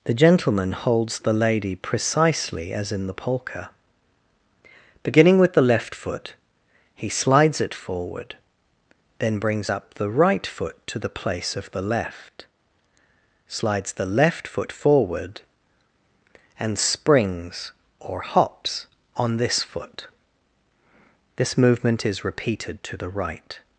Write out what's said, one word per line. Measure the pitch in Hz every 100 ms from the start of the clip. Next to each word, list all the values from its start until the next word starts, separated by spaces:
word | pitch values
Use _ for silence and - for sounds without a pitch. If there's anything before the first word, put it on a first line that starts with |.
The | -
gentleman | 120 160 180 - 101 95
holds | 95 127 113 113 -
the | 113
lady | 110 113 110 101
precisely | 92 - 117 - 151 165 147 - 82 87
as | 107 101
in | 101
the | 95
polka. | 92 - 127 - 90 87 _ _ _ _ _ _ _ _ _ _ - _ _
Beginning | - 131 165 190
with | 180
the | 165
left | 123 113 -
foot, | - - - - - _ _ _ _ _
he | _ 107
slides | - - 135 156 -
it | 104
forward, | - - 90 90 90 85 - _ _ _ _ _ _ _ _
then | 113 104
brings | 107 107 101
up | 101 _ -
the | 104
right | 120 180 196 -
foot | - 85 - -
to | 117
the | 101
place | - - 90 -
of | - -
the | 98
left, | 98 113 85 - - - - _ _ _ _ _ _ _ _ _ _
slides | - 110 101 98
the | - 95
left | 110 160 - -
foot | - 95
forward, | - 143 147 95 85 90 - _ _ _ _ _ _ _ _ _ - _ _
and | 110 101
springs | - - - 143 98 87 87 - - _ _ _
or | - 90
hops | - 190 135 _ - - - _ _ -
on | 120 113
this | 120 -
foot. | - - - - - _ _ _ _ _ _ _ _ _ _ _ _ -
This | 131 -
movement | 123 120 120 117 110
is | 95
repeated | 98 - - 107 - 82
to | - 92
the | 90
right. | 101 85 78 _ - _